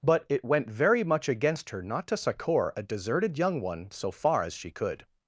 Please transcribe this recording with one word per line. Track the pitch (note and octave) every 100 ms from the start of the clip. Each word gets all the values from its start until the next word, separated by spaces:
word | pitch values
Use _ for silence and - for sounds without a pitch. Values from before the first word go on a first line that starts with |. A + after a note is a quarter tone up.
But | C#3 D#3+ -
it | C#3
went | A#2+ D3 A2
very | A2 E3+ A#3+
much | F3 D#3 -
against | A2+ D3 D#3+ -
her | G2
not | F2+ B2+ -
to | G#2+
succour | - - - D#3 E2+ -
a |
deserted | G#2 G#2 F#2+ D3 G#3 C#3+
young | F3+ D#3+
one | F#2 E2 F#2+
so | - G2
far | - D3+ D3
as | E2+
she | - F2
could. | - G#2 C#2+ - _